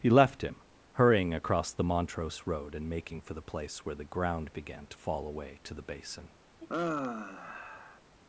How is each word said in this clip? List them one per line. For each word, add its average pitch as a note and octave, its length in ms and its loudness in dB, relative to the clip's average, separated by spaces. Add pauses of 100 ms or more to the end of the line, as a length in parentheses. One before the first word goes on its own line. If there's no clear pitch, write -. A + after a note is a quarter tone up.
He C3 80 4
left B2+ 320 8
him, - 220 -6 (280)
hurrying G#2 420 6
across E2 400 0
the - 100 0
Montrose F2 640 0
road D2 280 -4
and D#2 140 -6
making E2 320 -6
for D#2+ 140 -12
the D#2+ 80 -8
place - 420 -8
where D2+ 120 -6
the D2 100 -10
ground E2+ 480 -2
began C#2+ 340 -12
to - 100 -16
fall D2+ 320 -4
away D2 380 -10
to - 120 -12
the C#2+ 120 -12
Basin. - 440 -12 (2000)